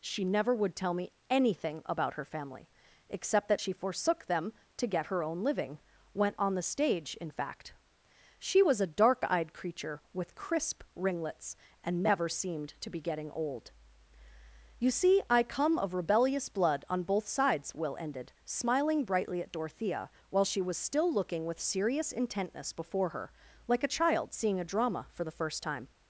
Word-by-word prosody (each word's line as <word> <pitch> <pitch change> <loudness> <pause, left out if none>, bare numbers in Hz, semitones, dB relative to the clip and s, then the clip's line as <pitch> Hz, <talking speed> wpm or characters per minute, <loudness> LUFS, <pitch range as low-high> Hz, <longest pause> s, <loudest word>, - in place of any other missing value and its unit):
She 200 - -2
never 210 +6 +3
would 205 -7 0
tell 180 -2 -1
me 180 +1 -5 0.2
anything 200 - +2
about 160 -2 -1
her 150 - -6
family, 140 -3 -9 0.4
except 210 0 +1
that 210 - +4
she 190 -3 -2
forsook 320 - -1
them 175 +4 0 0.2
to 245 - 0
get 170 -9 -1
her 180 -3 -1
own 165 +5 -4
living, 195 - -1 0.3
went 205 0 +2
on 200 -1 +2
the 180 -1 -1
stage, 175 - 0
in 165 -3 -8
fact. - - -7 0.7
She 385 - +5
was 275 - +6
a 195 - +3
dark 225 +10 +5
eyed 165 -3 +1
creature, 165 -4 -7
with 180 -1 -6
crisp 335 -5 -2
ringlets, 175 -4 -3 0.3
and 175 +2 -1
never 195 -6 +4
seemed 165 -3 -3
to - - -6
be 170 - -6
getting 155 -2 -5
old. 145 -8 -5 1.1
You 255 +2 +3
see 380 +7 +6
I 240 0 +7
come 295 +7 +2
of 190 -2 -2
rebellious 240 +10 +3
blood 160 -8 +2
on 180 -1 0
both 205 +3 +1
sides," 255 - +1
Will 155 -3 -3
ended, 145 -6 -8
smiling 275 +4 +2
brightly 185 -2 0
at - - -11
Dorothea, 165 +5 -4 0.2
while 195 +1 +4
she 195 0 0
was 180 -2 -1
still 320 +4 +2
looking 170 - -1
with 165 0 -5
serious 235 +11 +1
intentness 205 -6 -3
before 180 +2 -2
her, - - -8 0.3
like 245 +2 +2
a 280 - +1
child 330 0 +2
seeing 205 -4 +1
a 175 - -3
drama 225 +7 0
for 175 - -5
the 160 - -7
first 155 -1 -4
time. - - -4
190 Hz, 175 wpm, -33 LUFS, 165-240 Hz, 1.1 s, I